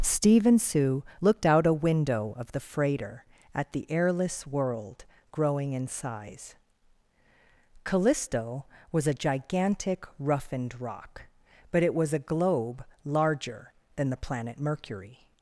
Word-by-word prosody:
Steve 220 +2 +6
and 235 -1 +9
Sue 140 -9 +2 0.2
looked 210 +2 +4
out 160 +1 +6
a 165 - +6
window 145 -10 0
of 120 -1 -10
the 140 - -4
freighter 140 -1 -3 0.3
at 145 0 -4
the 140 +1 -6
airless 175 +1 0
world 125 -5 -4 0.3
growing 145 -3 0
in 130 0 -4
size. 115 -6 -9 1.3
Callisto 140 - 0 0.3
was 160 -2 +1
a 150 - +3
gigantic 185 +9 -1
roughened 130 -4 -3
rock, 120 -2 -11 0.5
but 175 - +4
it 170 - +3
was 160 -1 0
a 155 - +1
globe 135 -6 -1 0.2
larger 145 -6 -1 0.2
than 140 -2 -1
the 130 - -3
planet 120 -1 -8
Mercury. 130 -7 -7
145 Hz, 130 wpm, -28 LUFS, 125-165 Hz, 1.3 s, and